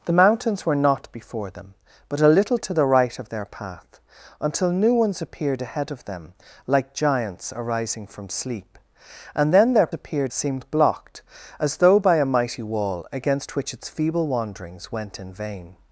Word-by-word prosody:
The 170 - 0
mountains 205 +4 +4
were 155 -3 +2
not 140 -2 +2
before 110 -3 -9
them 95 +1 -17 0.3
but 145 +1 -3
a 150 - +8
little 205 +9 +5
to 190 - -6
the 155 -5 +3
right 130 -2 +3
of 125 - -10
their 110 -2 -6
path, 95 -4 -13 0.4
until 175 +4 0
new 215 +7 +3
ones 215 -6 +1
appeared 140 -4 -4
ahead 145 +4 -5
of 135 -4 -10
them 90 -3 -11 0.3
like 135 0 0
giants 125 -10 -1
arising 115 -2 -4
from 100 -1 -14
sleep, 115 -1 -6 0.6
and 150 +2 +2
then 225 +6 +7
their 215 - +5
appeared 140 -5 -4
seemed 135 +1 -4
blocked 155 0 +1 0.4
as 150 0 0
though 185 +3 +7
by 185 -4 +5
a 145 - +3
mighty 120 -2 0
wall 105 -5 -4
against 140 +1 -2
which 140 -2 -3
its 125 - -10
feeble 160 +1 -1
wanderings 95 -9 -6
went 110 -4 -7
in 95 0 -12
vain. 95 -3 -10
135 Hz, 175 wpm, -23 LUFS, 110-155 Hz, 0.6 s, a